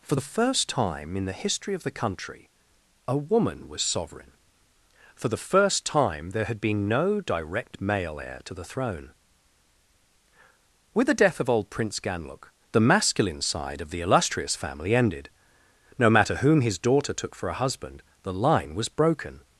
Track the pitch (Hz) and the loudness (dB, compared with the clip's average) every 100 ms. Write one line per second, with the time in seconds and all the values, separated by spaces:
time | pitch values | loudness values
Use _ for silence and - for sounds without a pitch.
0 | - 139 - - 247 254 - - 101 71 | -2 -4 -2 0 0 0 -2 0 0 -2
1 | 76 95 95 95 208 - - 185 165 - | -6 -4 -4 -4 -4 -4 -4 -6 -6 -2
2 | 113 - - - _ _ _ _ _ _ | -4 -4 -10 -14 _ _ _ _ _ _
3 | - 139 147 226 131 69 71 76 - - | -4 -4 2 2 2 -2 -12 -6 -4 -2
4 | 78 69 - _ _ _ _ _ _ _ | -6 -12 -20 _ _ _ _ _ _ _
5 | - - 127 107 - 185 196 - - 151 | -20 -6 -4 -4 2 4 4 2 0 2
6 | 117 76 82 104 107 110 110 104 101 117 | 2 0 -6 -4 -2 -2 0 0 2 2
7 | 185 208 175 85 78 101 - - 98 104 | 2 -2 -2 -4 -2 -6 -6 -6 -2 -2
8 | 85 73 64 64 - 92 85 - 127 82 | -2 -8 -12 -14 -14 -14 -10 -6 -6 -6
9 | 69 _ _ _ _ _ _ _ _ _ | -12 _ _ _ _ _ _ _ _ _
10 | _ _ _ _ _ _ _ _ _ 208 | _ _ _ _ _ _ _ _ _ 0
11 | 262 240 196 - 131 117 101 - 110 - | 2 4 4 4 0 2 0 -4 -4 -4
12 | 104 87 71 69 - _ _ 113 113 202 | -6 -6 -8 -14 -20 _ _ 4 6 6
13 | - - 101 71 - 85 69 73 80 87 | 4 2 0 -2 -4 -4 -6 -8 -8 -4
14 | 87 147 - - 71 - 80 69 85 120 | 4 4 4 -4 -6 -6 -6 -6 0 4
15 | 120 73 - _ _ _ _ _ _ - | 2 0 -12 _ _ _ _ _ _ 4
16 | 117 110 104 92 135 160 117 98 120 139 | 6 6 4 2 4 4 2 0 2 2
17 | - - - - 92 80 117 - 67 69 | 0 -6 -8 -8 -8 -2 -4 -4 -10 -14
18 | _ _ 98 92 131 135 71 82 113 - | _ _ -6 0 4 2 0 -6 -6 0
19 | 160 160 - 67 _ | 0 0 -6 -14 _